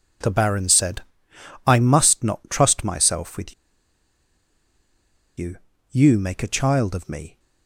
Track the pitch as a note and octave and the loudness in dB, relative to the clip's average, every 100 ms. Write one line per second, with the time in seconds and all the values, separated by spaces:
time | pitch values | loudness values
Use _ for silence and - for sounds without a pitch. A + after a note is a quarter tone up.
0 | _ _ A2+ G2 G#2+ G2+ F#2 - F2+ F2+ | _ _ -2 0 0 0 0 0 0 -8
1 | - _ _ - - - - A#2+ B2 D3 | -18 _ _ -20 -20 -4 2 4 6 4
2 | - - A2+ - - - C#3+ - G2+ F2 | 4 0 -4 -6 -10 0 2 2 -4 -2
3 | - E2+ - - F#2 - _ _ _ _ | -2 -2 -10 -12 -12 -16 _ _ _ _
4 | _ _ _ _ _ _ _ _ _ _ | _ _ _ _ _ _ _ _ _ _
5 | _ _ _ - F2 F2+ _ _ _ B2+ | _ _ _ -12 -12 -12 _ _ _ 2
6 | D3 A2 F#2+ F2+ G2+ - C3+ C#3 G#2 F2+ | 4 4 -2 -6 -8 -4 -2 0 -2 -6
7 | - D2+ D2+ _ _ _ | -10 -14 -14 _ _ _